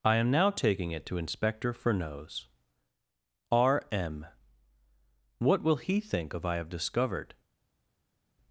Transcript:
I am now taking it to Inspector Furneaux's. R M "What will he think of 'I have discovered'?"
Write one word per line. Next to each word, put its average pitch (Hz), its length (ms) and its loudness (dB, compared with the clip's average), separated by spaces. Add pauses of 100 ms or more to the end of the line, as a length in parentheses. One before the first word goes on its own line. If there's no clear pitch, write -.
I 110 120 4
am 117 160 2
now 170 180 4
taking 98 400 0
it 80 180 -6
to 90 120 -2
Inspector 110 540 -2
Furneaux's. 82 760 -4 (1040)
R 127 400 2
M 80 340 -4 (1120)
"What 139 240 2
will 156 140 2
he 196 240 -2
think 82 340 -4
of 85 100 -4
'I 87 120 0
have 82 140 -4
discovered'?" 87 640 -4 (1160)